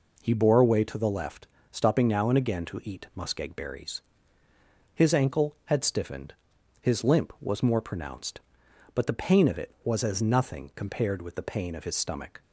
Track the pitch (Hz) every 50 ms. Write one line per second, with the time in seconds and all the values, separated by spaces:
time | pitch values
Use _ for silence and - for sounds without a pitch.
0 | _ _ _ _ - 113 113 107 110 107 110 120 127 117 113 107 110 - - 104
1 | 113 107 101 92 80 71 - - - _ _ _ _ _ - - - 110 107 -
2 | 123 117 107 104 104 117 127 139 127 117 95 87 85 - - 104 - 110 95 87
3 | - - _ 92 85 - - - 76 71 82 - 71 69 65 71 76 - - -
4 | _ _ _ _ _ _ _ _ _ _ _ _ _ _ _ _ _ _ _ -
5 | 165 156 165 147 135 135 - 156 147 147 - _ _ - 151 139 - - _ 107
6 | 87 - 71 69 69 76 - _ _ _ _ _ _ _ _ _ _ 123 120 107
7 | - 117 156 170 - - - _ - 98 104 - - 120 117 113 110 - - 87
8 | 76 69 64 64 - - - - _ _ _ _ _ _ _ _ - - _ 127
9 | 123 - 120 - - - 185 196 175 120 78 82 - - _ _ _ 120 117 104
10 | 123 110 95 92 113 107 120 131 127 - - 71 67 71 _ - 104 101 - -
11 | 120 101 98 90 87 87 - - - - - 110 90 87 82 76 - 87 - -
12 | - - 82 71 67 - _ - _ _